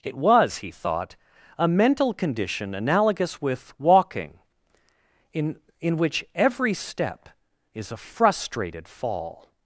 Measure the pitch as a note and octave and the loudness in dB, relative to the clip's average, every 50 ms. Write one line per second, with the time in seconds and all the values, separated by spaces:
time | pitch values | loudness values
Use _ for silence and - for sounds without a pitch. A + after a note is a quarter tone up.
0 | _ C#3+ B2+ C3 C#3+ G3+ A#3 A#3+ F3 G#2+ - - - F2+ D#2+ - - E2+ E2 E2+ | _ -10 -8 0 4 6 6 6 6 4 -2 -10 -12 -14 -14 -6 -4 -2 -2 -2
1 | F2+ - - _ _ _ _ - - - - - E3+ E3+ E3+ F#3 G#3+ B3+ C#4+ - | -4 -8 -12 _ _ _ _ -20 -20 -20 -4 0 0 2 4 4 4 4 4 2
2 | C#4+ B3+ G3+ - F#3+ D#3 A#2+ A2 G2 F2 - - G#2 G2 G2 G2 G#2+ C3 D#3+ G3 | 0 -2 0 -2 -4 -4 -2 -2 -4 -4 -4 -8 -6 -6 -6 -4 0 2 2 4
3 | G#3+ A3 G3 - F#3 E3 - - D3 C3+ B2+ - - - - _ C3+ E3 F#3 F#3+ | 4 2 2 0 -4 -6 -6 -6 -4 -4 -4 -4 -8 -20 -16 _ 4 6 6 6
4 | F3 _ - G#2 E2 D2 D#2 - _ _ _ _ _ _ _ _ _ _ _ _ | 6 _ -6 -8 -8 -8 -14 -20 _ _ _ _ _ _ _ _ _ _ _ _
5 | _ _ _ _ _ _ _ D#3+ D3+ D#3 - - _ _ _ _ D#3+ E3+ E3+ D#3 | _ _ _ _ _ _ _ -4 -4 -4 -4 -8 _ _ _ _ -4 -2 0 0
6 | E3+ D3+ - - - _ _ - G#3 C4+ B3 - B3+ A3+ F#3+ - - - - - | 0 -2 -2 -6 -10 _ _ 2 2 2 2 0 -2 -2 -2 -4 -8 -10 -6 -4
7 | D#3+ G#2 - _ _ - _ _ _ _ _ _ _ _ _ A2 G#2 - A#2 G#2 | -4 -4 -4 _ _ -20 _ _ _ _ _ _ _ _ _ -12 -10 -10 -12 -14
8 | - - - - A3+ G#3 F#3+ - - - - A#2+ G2 F2 D#2+ E2 E2+ - - - | -16 -20 -2 2 2 2 2 0 -8 -8 -6 -6 -6 -6 -6 -12 -16 -18 -12 -8
9 | - A#2 G2+ F2 E2 E2 D#2+ - - _ _ _ _ | -8 -6 -6 -6 -8 -10 -12 -16 -20 _ _ _ _